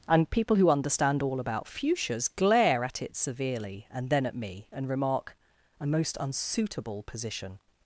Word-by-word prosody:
And 160 -1 +5
people 225 -1 +2
who 190 -4 +7
understand 140 -1 +3
all 135 -1 -1
about 115 -4 -4
fuchsias 280 - 0
glare 200 - +5
at 130 - -5
it - - -8
severely, 120 -6 -4
and 130 0 -6
then 140 -3 +3
at 125 - -4
me, 105 -3 -9
and 135 +1 -6
remark, 135 0 -2 0.4
"A 150 - -7
most 155 +2 0
unsuitable 135 - -3
position!" 105 -4 -8
135 Hz, 160 wpm, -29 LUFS, 115-155 Hz, 0.4 s, who